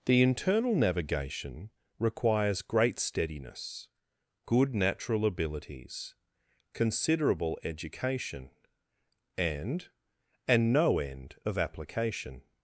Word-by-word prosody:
'The 125 0 +7
Internal 190 - +4
Navigation 85 - -1 0.3
requires 110 -3 +2
great 115 +3 +3
steadiness, 75 -5 -4 0.6
good 130 +3 +4
natural 105 +2 +1
abilities, 75 -8 -4 0.6
considerable 115 - +2
education, 80 - -4 0.9
and 90 - -2 0.6
and 115 -1 +5
no 155 +4 +5
end 65 -1 -7
of - - -2
application. 105 - -3
110 Hz, 80 wpm, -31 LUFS, 80-125 Hz, 0.9 s, The